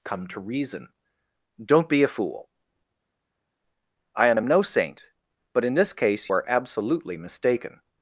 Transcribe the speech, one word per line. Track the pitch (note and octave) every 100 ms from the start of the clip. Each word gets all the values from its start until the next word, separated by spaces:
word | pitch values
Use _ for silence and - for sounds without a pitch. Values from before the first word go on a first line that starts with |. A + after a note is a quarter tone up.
Come | - F#2+ F#2
to | A2
reason. | G2 C3 C3+ E2+ A#1+ _ _ _ _ _ _ -
Don't | A2 D3+ E3
be | C#3+
a | C#3
fool. | - F2+ - - _ _ _ _ _ _ _ _ _ _ _ _ _ _ _ _ -
I | A#2+
am |
am | A2+ A#2
no | F3
saint, | G3 A#2 D#2+ - - _ _ _ _
but | B2 B2
in |
this | C#3 G3+
case | - A2+ G#2 -
are | F#2+ -
absolutely | B2 B2+ - G#2 A2 - E2+
mistaken. | E2+ - B2+ B2 - - _ _